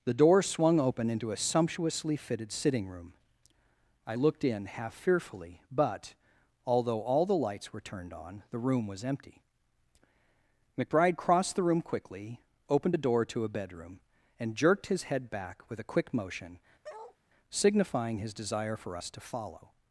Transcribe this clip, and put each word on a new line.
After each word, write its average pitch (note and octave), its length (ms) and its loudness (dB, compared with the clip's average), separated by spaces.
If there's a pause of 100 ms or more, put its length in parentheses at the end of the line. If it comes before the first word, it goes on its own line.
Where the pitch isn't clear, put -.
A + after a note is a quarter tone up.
The B2 120 0
door E3 260 8
swung E3 380 4
open B2 320 0
into A2+ 200 -4
a G2+ 60 -4
sumptuously D#3+ 800 0
fitted A2 340 -6
sitting B2 360 0
room. F2 260 -14 (960)
I A2+ 80 -4
looked C#3+ 320 2
in, G#2 220 0
half A#2 280 -10
fearfully, F#2+ 680 -2 (120)
but, B2+ 420 -2 (500)
although A#2+ 380 2
all C3+ 220 2
the G3 100 2
lights G#2 380 -2
were G#2 80 -10
turned F2+ 320 -12
on, E2+ 380 -14
the A#2+ 80 -6
room B2 280 0
was G2 160 -10
empty. - 400 -10 (1400)
McBride D#3+ 380 4
crossed - 400 2
the F#3 80 0
room E3+ 160 4
quickly, G#2 580 -8 (300)
opened D#3 260 2
a E3+ 60 0
door A#2+ 260 2
to A2+ 200 -4
a G#2 100 -6
bedroom, F2+ 460 -10 (380)
and A2+ 160 -4
jerked D#3+ 340 4
his F#3+ 160 -2
head C3 260 -4
back F#2+ 400 -8
with A2+ 100 -8
a A2 40 -12
quick - 280 -2
motion, F2+ 460 -6 (920)
signifying C#3 680 2
his G#2+ 160 -6
desire A2 440 -4
for F2+ 200 -10
us F2 160 -10
to - 100 -16
follow. G#2 500 -10 (200)